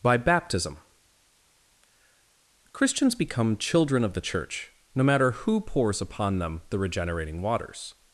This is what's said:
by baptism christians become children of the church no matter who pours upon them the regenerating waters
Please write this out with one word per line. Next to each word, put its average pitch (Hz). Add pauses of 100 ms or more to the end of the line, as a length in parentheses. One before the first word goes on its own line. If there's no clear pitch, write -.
by 123
baptism 120 (1900)
christians 262
become 113
children 135
of 98
the 87
church - (220)
no 131
matter 135
who 220
pours 117
upon 98
them 80
the 107
regenerating 85
waters - (180)